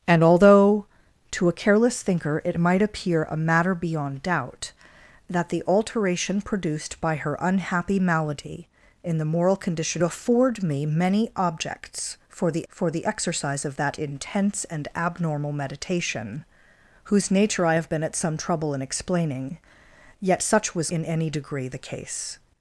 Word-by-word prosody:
And 170 -2 +7
although, 200 +4 +8 0.5
to 175 - +2
a - - 0
careless 225 +7 +3
thinker, 160 -5 -1
it 175 -1 -2
might 175 +3 +4
appear 180 -7 0
a 155 - -6
matter 165 +4 +3
beyond 150 -6 -5
doubt, 175 -2 -3 0.6
that 175 -2 -1
the 170 -2 -3
alteration 195 -1 +1
produced 175 -8 -5
by 160 -1 0
her 145 -2 -4
unhappy 180 +1 0
malady, 160 -1 -2 0.4
in 170 -2 -2
the 155 - -2
moral 170 +5 +2
condition 170 -3 -2
afford 240 +6 +2
me 150 -4 -2
many 185 +8 +1
objects 175 -3 -4
for 175 -5 -2
the 165 0 -4
for 170 -3 -3
the 165 0 -5
exercise 170 -9 -2
of 140 -3 -6
that 145 -1 -2
intense 195 +8 -3
and 155 -4 -8
abnormal 160 -4 -3
meditation 145 +5 -4 0.6
whose 205 -1 +2
nature 195 -2 +3
I 165 -1 +4
have 165 0 0
been 160 -2 -2
at 160 - -3
some 160 -4 -1
trouble 160 -3 -2
in 135 -1 -4
explaining, 150 -1 -3 0.6
yet 185 -3 +2
such 215 -2 +2
was 165 -1 -1
in 165 -2 -3
any 160 0 -2
degree 140 -3 -6
the - - -11
case. - - -8
170 Hz, 155 wpm, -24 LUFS, 155-190 Hz, 0.6 s, although